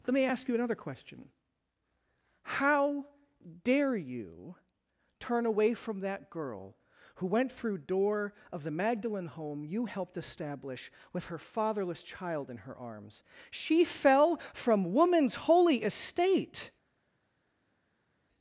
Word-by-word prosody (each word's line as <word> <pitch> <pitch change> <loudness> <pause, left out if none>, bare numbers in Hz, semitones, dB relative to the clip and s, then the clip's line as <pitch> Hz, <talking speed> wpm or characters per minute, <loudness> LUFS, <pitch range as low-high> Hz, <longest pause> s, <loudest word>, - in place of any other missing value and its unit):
Let 250 - 0
me 270 -1 +4
ask 260 0 -2
you 245 - 0
another 235 -1 0
question: - - -14 1.1
How 285 0 +2 0.6
dare 265 +2 +3
you 125 - -10 0.6
turn 235 -1 -1
away 215 0 +3
from 220 -3 -7
that 195 0 -6
girl 115 - -10 0.4
who 185 - -4
went 235 +6 +1
through 230 -5 -4
door 200 +5 -1 0.2
of 175 -4 -9
the 160 - -5
Magdalene 205 +1 -2
Home 150 -2 -9
you 205 +11 -4
helped 185 -5 -8
establish, 140 -6 -9 0.2
with 180 -1 -6
her 170 - -9
fatherless 200 -1 -3
child 165 -6 -7
in 125 - -11
her 130 +2 -15
arms? 110 -4 -15 0.3
She 330 +2 +4
fell 300 -1 +5 0.2
from 200 -7 +1
woman's 325 -3 +5
holy 330 -6 +5
estate! 350 - 0
205 Hz, 125 wpm, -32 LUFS, 160-255 Hz, 1.1 s, fell